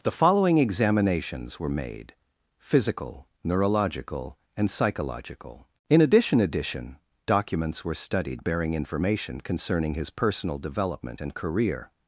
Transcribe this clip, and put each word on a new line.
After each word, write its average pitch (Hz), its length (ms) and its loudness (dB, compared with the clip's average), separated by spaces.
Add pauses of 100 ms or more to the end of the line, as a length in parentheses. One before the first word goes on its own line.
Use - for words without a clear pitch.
The - 140 -2
following 180 400 4
examinations 98 1000 2
were 80 100 -2
made: 60 460 -6 (420)
physical, - 720 -2 (160)
neurological, 85 920 -2 (220)
and 107 100 0
psychological. 65 1000 -4 (240)
In 165 100 8
addition 151 400 6
addition, 69 560 -2 (300)
documents 87 580 0
were 82 80 -2
studied 69 500 -4
bearing 85 300 0
information 80 680 -2
concerning 80 520 -2
his 76 160 -4
personal 92 480 -2
development 71 640 -6
and 73 160 -8
career. 82 560 -4 (160)